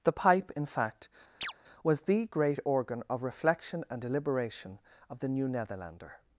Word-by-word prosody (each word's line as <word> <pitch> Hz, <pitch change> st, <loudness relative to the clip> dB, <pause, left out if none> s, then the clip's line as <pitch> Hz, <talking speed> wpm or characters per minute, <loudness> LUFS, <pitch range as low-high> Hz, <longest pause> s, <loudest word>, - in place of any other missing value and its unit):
The 165 Hz, -, +5 dB
pipe, 185 Hz, +2 st, +6 dB
in 145 Hz, 0 st, -2 dB
fact, 115 Hz, -6 st, -3 dB, 0.7 s
was 155 Hz, -2 st, +3 dB
the 210 Hz, +7 st, +3 dB
great 150 Hz, -6 st, +2 dB
organ 125 Hz, -4 st, +1 dB
of 125 Hz, 0 st, -2 dB
reflection 165 Hz, +5 st, 0 dB
and 120 Hz, 0 st, -7 dB
deliberation 125 Hz, -7 st, -2 dB, 0.3 s
of -, -, -12 dB
the 135 Hz, -, -1 dB
New 135 Hz, 0 st, 0 dB
Netherlander. 100 Hz, -9 st, -7 dB
135 Hz, 150 wpm, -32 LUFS, 120-155 Hz, 0.7 s, pipe